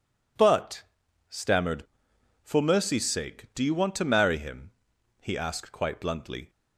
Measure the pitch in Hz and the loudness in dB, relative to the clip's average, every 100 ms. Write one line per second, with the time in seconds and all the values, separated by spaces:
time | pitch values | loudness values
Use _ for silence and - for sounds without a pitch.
0 | _ _ _ - 214 139 - - _ _ | _ _ _ 4 6 6 0 -18 _ _
1 | _ _ _ - - 92 90 78 - _ | _ _ _ -8 2 2 2 -4 -10 _
2 | _ _ _ _ - 151 151 190 196 127 | _ _ _ _ -2 0 2 2 2 -2
3 | - 90 71 - - - 135 160 190 190 | -2 -4 -6 -12 -16 -4 -2 0 -2 -2
4 | 165 110 101 78 73 64 71 _ _ _ | 0 2 4 0 -6 -12 -18 _ _ _
5 | _ _ - 92 82 - - - 85 73 | _ _ -8 -6 -6 -8 -14 -6 -4 -4
6 | 87 80 69 62 - _ _ | -6 -6 -8 -12 -12 _ _